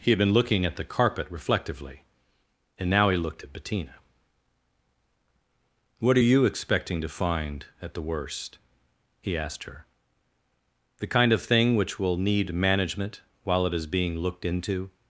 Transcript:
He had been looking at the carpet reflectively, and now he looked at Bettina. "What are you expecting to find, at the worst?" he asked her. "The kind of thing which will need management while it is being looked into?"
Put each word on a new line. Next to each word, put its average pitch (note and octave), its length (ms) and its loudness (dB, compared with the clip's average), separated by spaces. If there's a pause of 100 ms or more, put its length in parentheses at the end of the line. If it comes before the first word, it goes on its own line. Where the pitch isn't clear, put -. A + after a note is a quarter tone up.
He - 80 2
had A2 80 6
been G2+ 160 4
looking A2 320 2
at E2 120 -4
the - 60 -8
carpet - 460 -2
reflectively, D#2+ 760 -6 (720)
and F#2 100 -2
now G2+ 200 6
he F#2 80 4
looked E2 260 -4
at C#2+ 100 -16
Bettina. E2+ 440 -8 (2000)
"What B2+ 220 4
are - 20 6
you B2+ 240 6
expecting F#2 560 -2
to D#2+ 80 -4
find, D#2 560 -4 (160)
at E2+ 140 -10
the E2+ 80 -6
worst?" D2+ 560 -8 (640)
he F2+ 160 -4
asked D#2 260 -8
her. D2+ 220 -16 (1120)
"The G#2 100 -6
kind A#2+ 240 4
of G#2 100 2
thing A#2 340 2
which G2 220 0
will F#2 200 0
need G2 360 0
management F#2+ 680 -2 (220)
while F#2 220 2
it E2+ 60 0
is E2 140 -2
being E2+ 320 -2
looked F2 260 -4
into?" F#2 460 -4 (200)